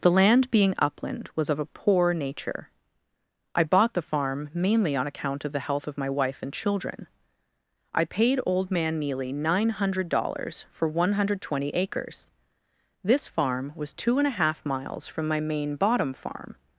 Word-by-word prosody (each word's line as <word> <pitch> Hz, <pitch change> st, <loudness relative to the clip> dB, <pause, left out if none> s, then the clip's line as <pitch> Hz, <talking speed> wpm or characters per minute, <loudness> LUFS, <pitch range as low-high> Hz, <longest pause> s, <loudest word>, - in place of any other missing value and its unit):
The 180 Hz, -, +7 dB
land 220 Hz, +8 st, +6 dB
being 200 Hz, -5 st, +5 dB
upland 145 Hz, -, -2 dB
was 155 Hz, -1 st, -1 dB
of 150 Hz, -1 st, +1 dB
a 150 Hz, -, -1 dB
poor 175 Hz, +2 st, +3 dB
nature. 140 Hz, -4 st, -5 dB, 0.8 s
I 170 Hz, -, +4 dB
bought 190 Hz, +8 st, +4 dB
the 175 Hz, -, 0 dB
farm 145 Hz, -1 st, -2 dB
mainly 185 Hz, -1 st, +2 dB
on 125 Hz, -, +1 dB
account 145 Hz, 0 st, -4 dB
of 150 Hz, -, -3 dB
the 145 Hz, -, -2 dB
health 140 Hz, +2 st, -3 dB
of 150 Hz, -1 st, -6 dB
my 135 Hz, -1 st, -2 dB
wife 135 Hz, -1 st, -1 dB
and 135 Hz, -, -6 dB
children. 200 Hz, +5 st, -3 dB, 0.9 s
I -, -, +3 dB
paid 245 Hz, +5 st, +2 dB
old 185 Hz, +1 st, 0 dB
man 160 Hz, -3 st, +1 dB
Neely 135 Hz, -3 st, -3 dB
nine 165 Hz, +10 st, +2 dB
hundred 195 Hz, -4 st, -1 dB
dollars -, -, -2 dB
for 165 Hz, -, -1 dB
one 170 Hz, +5 st, +2 dB
hundred 205 Hz, -1 st, +1 dB
twenty 140 Hz, -5 st, -3 dB
acres. 185 Hz, +5 st, -4 dB, 0.7 s
This 250 Hz, +9 st, +3 dB
farm 135 Hz, -2 st, -1 dB
was 150 Hz, -2 st, -5 dB
two 240 Hz, +3 st, 0 dB
and 290 Hz, 0 st, +4 dB
a 250 Hz, -7 st, -3 dB
half 155 Hz, -2 st, +1 dB
miles 135 Hz, -2 st, -4 dB
from 155 Hz, -1 st, -4 dB
my 155 Hz, -1 st, +1 dB
main 150 Hz, -1 st, -2 dB
bottom 200 Hz, -, +2 dB
farm. -, -, -10 dB
160 Hz, 180 wpm, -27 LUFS, 145-195 Hz, 0.9 s, The